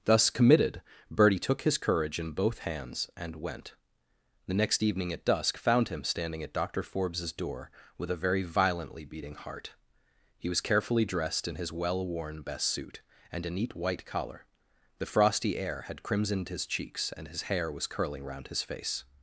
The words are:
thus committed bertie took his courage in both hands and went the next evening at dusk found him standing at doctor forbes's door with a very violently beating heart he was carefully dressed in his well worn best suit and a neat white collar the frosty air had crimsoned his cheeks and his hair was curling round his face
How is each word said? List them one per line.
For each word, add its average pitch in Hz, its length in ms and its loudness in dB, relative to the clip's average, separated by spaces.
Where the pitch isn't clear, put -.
thus 113 240 6
committed - 520 6
bertie 104 300 8
took - 220 0
his 147 160 2
courage 80 420 0
in 82 120 -4
both 98 280 0
hands 71 560 -6
and 85 200 -8
went 82 380 -8
the 92 60 0
next 107 280 2
evening 90 320 0
at - 120 -8
dusk 87 320 2
found 120 320 4
him 78 140 -4
standing 82 380 -2
at 73 120 -6
doctor 87 300 -2
forbes's 90 480 -4
door 69 380 -6
with 87 120 -4
a 90 60 0
very 92 280 0
violently 87 640 0
beating 73 300 -8
heart - 380 -12
he - 100 -2
was 90 100 0
carefully 110 460 4
dressed 82 420 -2
in 80 80 -6
his 82 160 -4
well 87 340 0
worn 80 360 -6
best 71 260 -4
suit - 340 -6
and 85 140 -4
a 82 60 -2
neat 95 240 -2
white 90 300 -2
collar - 400 -6
the 95 80 -2
frosty 104 520 4
air 80 300 -6
had 78 160 -10
crimsoned 101 460 0
his 90 160 -6
cheeks - 520 -6
and 82 100 -12
his 78 160 -8
hair 85 280 -2
was - 160 -6
curling 71 360 -4
round 67 240 -10
his - 160 -6
face - 400 -8